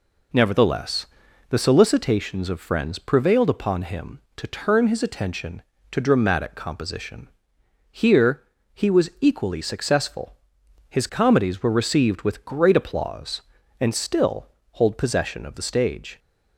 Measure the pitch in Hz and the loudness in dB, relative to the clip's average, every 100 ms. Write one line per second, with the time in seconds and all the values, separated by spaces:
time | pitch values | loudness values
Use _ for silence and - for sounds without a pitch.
0 | _ _ _ 127 107 101 101 64 - - | _ _ _ 0 2 4 2 2 -6 -10
1 | - _ _ _ _ 123 - 135 214 285 | -10 _ _ _ _ 0 4 4 4 2
2 | - 107 - 95 90 87 - 85 71 87 | 0 -2 -2 -6 -6 -6 -4 -4 -4 -10
3 | - 135 143 240 214 - 107 90 87 90 | 0 0 4 2 2 0 -2 -4 -4 -8
4 | 73 - _ - - - - 214 233 226 | -10 -18 _ -14 -14 -8 0 2 4 0
5 | 226 - 95 - 82 90 _ _ _ - | -4 -4 -6 -6 -12 -14 _ _ _ -4
6 | 131 135 104 82 71 - - 78 78 85 | 2 4 4 0 -4 -10 -12 -10 -10 -10
7 | - - - _ _ _ _ _ _ - | -12 -16 -20 _ _ _ _ _ _ -2
8 | 226 170 120 139 _ _ _ - 208 185 | 4 6 4 0 _ _ _ -4 2 2
9 | 170 _ 285 - 98 82 - - - 143 | 2 _ 0 2 -6 -6 -8 -8 0 0
10 | - - - _ _ _ _ _ _ 131 | 0 -10 -14 _ _ _ _ _ _ -4
11 | - - 240 196 95 92 120 113 - 160 | -4 0 4 4 2 -2 0 0 2 2
12 | 120 95 104 - - 139 175 143 - - | 2 0 -4 -4 -10 2 4 4 0 -6
13 | - - - - _ _ _ _ 117 - | -6 -10 -12 -14 _ _ _ _ -2 -2
14 | - 339 - - - _ _ - 113 - | -4 0 0 -2 -14 _ _ 0 0 0
15 | 127 90 85 - 73 - - 123 117 71 | -2 -2 -4 -10 -14 -12 -4 -2 -2 -6
16 | - - _ _ _ | -16 -20 _ _ _